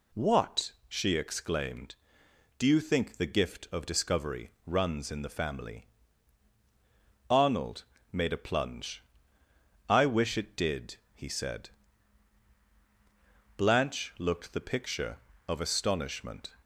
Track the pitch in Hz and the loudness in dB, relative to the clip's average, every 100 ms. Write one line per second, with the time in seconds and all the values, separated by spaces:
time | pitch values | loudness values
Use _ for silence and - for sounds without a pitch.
0 | _ - 151 220 - - - - _ - | _ -2 4 4 4 -4 -6 -14 _ -2
1 | 101 80 - - - 80 67 62 - - | 2 2 0 -8 -2 -2 -2 -8 -14 -20
2 | _ _ _ _ _ _ 131 151 151 147 | _ _ _ _ _ _ 4 4 4 0
3 | 101 - 82 101 92 - - 85 73 85 | 0 -2 0 2 2 0 -8 -8 -2 -4
4 | - 85 76 62 57 _ - 90 92 76 | 0 0 0 -8 -10 _ -2 0 0 -2
5 | 67 76 71 - 78 67 58 55 - _ | -6 -8 -8 -4 -6 -6 -10 -14 -18 _
6 | _ _ _ _ _ _ _ _ _ _ | _ _ _ _ _ _ _ _ _ _
7 | _ _ _ 131 139 104 62 - - _ | _ _ _ 4 4 2 -4 -10 -18 _
8 | _ 90 85 76 - 80 64 60 - - | _ -2 0 -2 -2 -2 -2 -8 -12 -12
9 | _ _ _ _ _ _ _ _ - 113 | _ _ _ _ _ _ _ _ 4 4
10 | 143 113 113 - 101 - 82 69 60 - | 6 4 2 0 -6 -2 0 0 -8 -20
11 | _ - 71 - 67 57 - _ _ _ | _ -14 -10 -6 -6 -8 -12 _ _ _
12 | _ _ _ _ _ _ _ _ _ _ | _ _ _ _ _ _ _ _ _ _
13 | _ _ _ _ _ - 101 117 139 - | _ _ _ _ _ 2 4 6 2 -4
14 | - - 90 85 - - - 131 - - | -10 -2 -2 -2 -4 -8 -4 -6 -4 -6
15 | 62 55 _ - - 80 80 - 107 92 | -6 -6 _ -18 -6 -4 -2 -2 0 -2
16 | 69 - - 50 - - | -2 -8 -10 -14 -16 -20